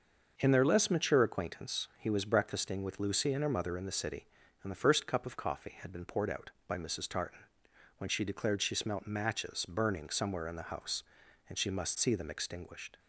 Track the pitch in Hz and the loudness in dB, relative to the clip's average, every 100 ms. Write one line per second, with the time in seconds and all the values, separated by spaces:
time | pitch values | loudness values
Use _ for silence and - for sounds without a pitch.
0 | _ _ _ - 135 131 135 208 - 170 | _ _ _ 2 6 6 6 4 4 0
1 | - 143 110 - 85 - - - - _ | 6 6 6 2 -4 -6 -8 -8 -8 _
2 | 113 104 104 107 - 98 - 98 95 - | 0 0 4 4 4 -6 -4 -2 -4 -2
3 | 101 98 147 135 147 107 87 90 95 - | 0 2 0 0 0 0 0 -4 -4 -4
4 | 78 - - _ - _ 98 92 135 151 | -4 -6 -12 _ -20 _ -10 2 4 4
5 | - - 123 - - 71 - - - 90 | 2 -4 -4 -4 -4 -4 -8 -12 -10 -10
6 | 87 107 101 - - _ - 90 82 - | -4 -2 -2 -4 -8 _ -6 -6 -4 -6
7 | - 92 87 - - _ _ _ - _ | -2 -2 -2 -8 -20 _ _ _ -20 _
8 | 98 - 101 95 110 101 - 101 110 101 | -4 -2 -2 0 0 2 0 -2 -2 -4
9 | - 104 110 107 - - - 87 110 92 | -4 -2 -2 -2 -6 -8 -4 0 0 0
10 | 73 - 104 90 82 82 - 82 - - | -4 -2 -2 -2 -4 -6 -6 -8 -6 -8
11 | - - - _ _ - 98 95 82 - | -8 -20 -20 _ _ -4 -2 -2 -2 2
12 | - 104 76 78 - 87 82 - - - | 2 2 -2 -6 -6 -6 -10 -14 -16 -18